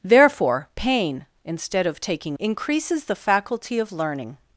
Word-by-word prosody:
Therefore 235 Hz, -, +6 dB
pain, 200 Hz, -, -1 dB, 0.2 s
instead 170 Hz, +3 st, -2 dB
of 160 Hz, -2 st, -4 dB
taking 155 Hz, -5 st, -5 dB
increases 300 Hz, -, -2 dB
the 205 Hz, -, -3 dB
faculty 225 Hz, +5 st, 0 dB
of 220 Hz, -2 st, -2 dB
learning. 145 Hz, -6 st, -6 dB
195 Hz, 130 wpm, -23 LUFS, 155-235 Hz, 0.2 s, Therefore